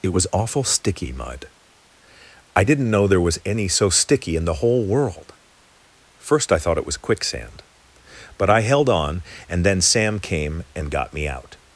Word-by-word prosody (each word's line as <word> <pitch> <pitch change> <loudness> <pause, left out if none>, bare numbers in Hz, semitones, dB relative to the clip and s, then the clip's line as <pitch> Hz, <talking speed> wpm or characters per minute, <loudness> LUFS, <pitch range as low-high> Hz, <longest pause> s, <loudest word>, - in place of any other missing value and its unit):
It 95 - 0
was 90 +1 +1
awful 115 +9 -1
sticky 85 - -1
mud. 65 -1 -13 1.1
I 90 - +5
didn't 135 0 +2
know 100 -2 +3
there 95 -2 +3
was 85 -1 0
any 100 +1 -2
so 100 +2 +3
sticky 85 -1 +3
in 80 0 -3
the 85 -1 -1
whole 120 +2 +1
world! 130 -2 -3 0.8
First - - 0
I - - +5
thought - - -2
it - - -3
was - - -4
quicksand. - - -4 0.7
But 100 - 0
I 110 +2 +6
held 140 +4 +2
on 80 -5 0 0.3
and 85 0 -3
then 100 -1 +2
Sam 105 +4 +4
came 80 -2 -5
and 75 - -7
got - - -5
me 75 -1 -5
out. 65 -4 -12
95 Hz, 180 wpm, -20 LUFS, 80-110 Hz, 1.1 s, I